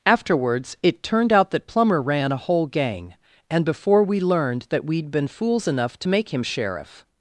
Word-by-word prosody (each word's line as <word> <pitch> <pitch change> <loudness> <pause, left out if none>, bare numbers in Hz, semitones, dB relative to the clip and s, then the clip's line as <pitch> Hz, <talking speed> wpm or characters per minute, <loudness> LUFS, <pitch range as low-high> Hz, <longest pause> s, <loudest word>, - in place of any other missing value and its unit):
Afterwards 135 - +2
it 170 -1 +1
turned 225 +1 +1
out 195 -3 +5
that - - -4
Plummer 225 -8 +2
ran 140 0 -1
a 135 - -1
whole 165 +3 0
gang; 110 - -4 0.4
and 165 0 +1
before 200 +6 +3
we 200 0 -1
learned 145 -10 0
that - - -2
we'd 155 -1 -4
been 145 -1 -1
fools 225 - -2
enough 125 -6 -2
to 185 - -5
make 200 -3 0
him 125 - -1
sheriff. - - -6
165 Hz, 190 wpm, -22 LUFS, 135-200 Hz, 0.4 s, out